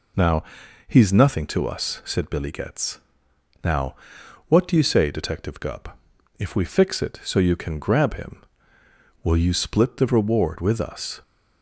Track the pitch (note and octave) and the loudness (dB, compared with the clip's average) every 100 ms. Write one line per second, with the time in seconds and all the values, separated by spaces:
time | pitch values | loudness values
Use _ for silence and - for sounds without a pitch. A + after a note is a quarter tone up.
0 | _ - E2+ D#2+ - - - - - C#3 | _ 0 2 2 -4 -20 -20 -20 4 4
1 | G2 G2 C#3 - D2+ F#2+ B1 - - - | 6 6 4 2 -4 -4 -4 -6 -10 -10
2 | - - D2+ D2+ C#2 - - - - - | -6 -6 -4 -6 -6 -8 -12 -8 -10 -10
3 | _ _ _ _ _ _ F2 D2 C2+ - | _ _ _ _ _ _ -2 -2 -4 -10
4 | - - - - _ E3 - E3 C#3+ A2 | -20 -20 -20 -20 _ 2 4 0 2 2
5 | D2+ D#2 - D#2 - - D2 G#1+ - - | 2 -2 -8 -8 -8 -8 -10 -10 -14 -20
6 | _ _ _ _ G2 G2+ E2+ - F#3 - | _ _ _ _ -4 -2 0 2 2 0
7 | - - - G#2 F2+ F2 - D#2 C#2+ B2+ | -6 -8 -2 2 2 0 -4 -6 0 0
8 | C#3+ - - - _ _ _ _ _ _ | 0 -4 -12 -16 _ _ _ _ _ _
9 | _ _ E2+ E2 F2 F2 - G#2+ B2 - | _ _ 0 2 2 0 -2 0 0 0
10 | - A#2 G#2 A2+ E2 D#2+ F2+ A2+ - - | 2 2 2 0 0 -2 -2 -2 -6 -8
11 | - - _ _ _ _ | -14 -14 _ _ _ _